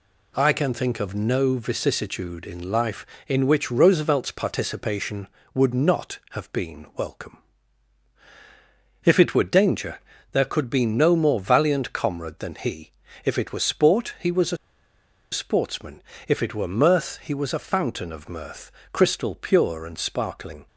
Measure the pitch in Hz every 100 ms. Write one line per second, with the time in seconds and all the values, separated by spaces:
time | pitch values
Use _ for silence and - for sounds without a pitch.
0 | _ _ _ - 147 147 139 117 127 113
1 | 98 101 107 131 135 131 110 113 143 -
2 | 107 - 90 87 90 87 90 110 117 101
3 | - - - 135 135 151 - 120 175 160
4 | 151 143 - - 101 - 110 104 110 104
5 | - 101 95 _ _ 131 131 123 156 160
6 | - - _ - - 113 82 76 76 -
7 | 90 _ - - _ _ _ _ _ _
8 | _ _ - - - - _ _ _ _
9 | 175 160 170 127 95 185 202 110 90 -
10 | _ - _ 135 131 - 127 131 117 110
11 | 160 170 156 117 95 127 156 139 127 -
12 | 110 85 82 80 90 80 123 80 80 _
13 | _ - - 127 110 104 - - 151 214
14 | - - 175 175 170 170 _ _ _ _
15 | _ _ _ - - 196 - - 78 76
16 | - - - 147 113 104 90 101 156 180
17 | - - - 139 143 147 - 190 147 -
18 | 87 78 80 82 71 - - _ - -
19 | 185 - 113 87 - 185 110 80 82 -
20 | - - 104 - 85 76 -